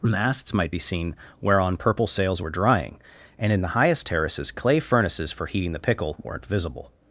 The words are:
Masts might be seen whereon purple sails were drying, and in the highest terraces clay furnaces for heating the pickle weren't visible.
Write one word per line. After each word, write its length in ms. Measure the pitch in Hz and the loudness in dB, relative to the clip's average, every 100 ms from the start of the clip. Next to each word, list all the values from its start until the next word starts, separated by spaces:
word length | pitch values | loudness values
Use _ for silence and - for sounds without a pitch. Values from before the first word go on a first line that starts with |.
Masts 520 | 120 98 117 131 - | 0 0 0 -2 -2
might 180 | 104 85 | -2 -2
be 100 | 87 | -2
seen 360 | - 90 85 - - - | -2 -2 -4 -8 -18 -4
whereon 360 | 104 98 92 90 | 2 4 4 2
purple 300 | 117 107 110 | 0 2 0
sails 340 | - 95 90 | 2 0 0
were 100 | 82 | -4
drying, 480 | 82 107 107 - - - - - - | 0 2 2 0 -12 -20 -20 -20 -4
and 120 | 107 | 2
in 100 | 101 | 2
the 80 | 90 | 2
highest 360 | 117 156 165 | 2 2 2
terraces 460 | - 82 78 - 71 | 0 0 0 -2 -4
clay 280 | - 120 156 | -2 2 2
furnaces 520 | - 120 95 - 80 | 2 2 2 0 -4
for 160 | - 82 | -6 -4
heating 240 | 98 87 | -2 -2
the 80 | 80 | -2
pickle 380 | - 117 78 - | 0 0 -2 -6
weren't 220 | 57 58 | -10 -10
visible. 460 | - 101 82 62 - _ _ | -4 -2 -2 -8 -16 _ _